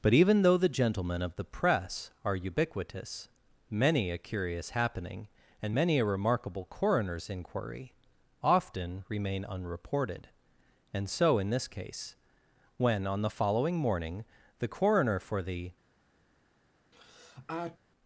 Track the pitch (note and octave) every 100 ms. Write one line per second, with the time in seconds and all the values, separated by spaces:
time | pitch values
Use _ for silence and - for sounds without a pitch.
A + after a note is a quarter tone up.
0 | A2 B2 F3+ G#3 F#3 F3+ F3+ C3+ A#2+ G2+
1 | F2+ F2 F2+ - F#2+ - F3+ A#2+ F2+ -
2 | - _ G#2+ F#2+ F2+ F2+ D#3+ G#2 F2 F#2+
3 | - - - _ _ _ _ G#2 C#3 D#3
4 | F#2 F2 - A2 F2+ E2+ - A#2+ A#2 -
5 | F2 F#2+ G#2 _ _ _ G#2+ A2+ F3 D3
6 | G#2+ G2 G#2+ B2 G#2+ F2+ F#2 - G#3 D#3
7 | F#2+ E2+ - F#2 F2 G2 G#2+ A#2 C3 _
8 | _ _ _ _ C3+ F3+ - - F2 F#2
9 | - G#2+ G2 F#2+ G2+ F#2+ F2 E2+ - C#3+
10 | A#2+ F2 - _ _ _ _ _ _ G2
11 | G2 - E3+ A#2 G2 B2 - - F#2+ -
12 | - - _ _ _ _ _ - B2 G#2+
13 | G2 G2 G#2+ - G#2 G#2+ D3+ F3 C3+ F2+
14 | D#2+ F#2 - _ _ _ B2 - G3+ G#3+
15 | B2+ F#2+ - G2+ F2+ F2+ F2+ - _ _
16 | _ _ _ _ _ _ _ _ _ -
17 | - - - - - E3 - - _ _